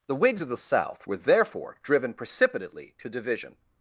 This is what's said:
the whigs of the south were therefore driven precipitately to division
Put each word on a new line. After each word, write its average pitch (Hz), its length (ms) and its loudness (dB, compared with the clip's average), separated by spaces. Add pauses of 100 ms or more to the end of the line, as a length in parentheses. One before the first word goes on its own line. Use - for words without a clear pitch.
the 139 80 -2
whigs 202 260 2
of 160 80 -6
the 123 100 -4
south - 520 -2
were 98 100 -2
therefore 147 640 2
driven 131 300 2
precipitately 110 840 -4
to 123 100 -14
division 110 480 -6 (240)